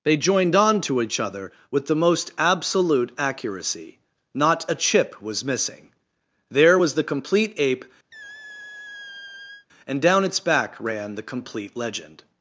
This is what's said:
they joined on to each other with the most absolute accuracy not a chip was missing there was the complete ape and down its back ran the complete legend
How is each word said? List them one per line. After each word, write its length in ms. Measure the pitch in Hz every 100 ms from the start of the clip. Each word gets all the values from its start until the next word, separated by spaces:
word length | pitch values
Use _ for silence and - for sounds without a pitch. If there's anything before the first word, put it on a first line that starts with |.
they 140 | - 151
joined 380 | 170 190 180
on 260 | 185 214 214
to 200 | - 127
each 180 | 110 -
other 320 | 104 98 95 _ _
with 180 | 143 -
the 80 |
most 360 | 156 170 170 - -
absolute 720 | 165 185 - 190 180 139 120 -
accuracy 840 | 139 131 113 95 - 85 80 _ _ _ _
not 320 | 135 151 165 -
a 60 |
chip 460 | 165 - 202 - -
was 240 | 107 104
missing 440 | 127 127 - - - _ _ _ _ _ _
there 300 | 127 160 185
was 180 | 170
the 80 | 131
complete 520 | - 143 131 202 214 180
ape 280 | 139 127 - _ _ 880 831 880 855 855 855 855 855 831 1077 1077 1077 1077 1077 831 _ _ -
and 140 | 135
down 240 | 160 190
its 140 | 190 -
back 360 | 170 147 110 -
ran 360 | 113 110 104
the 80 | 104
complete 520 | 107 127 123 113 101
legend 480 | 120 117 92 76 78 _ _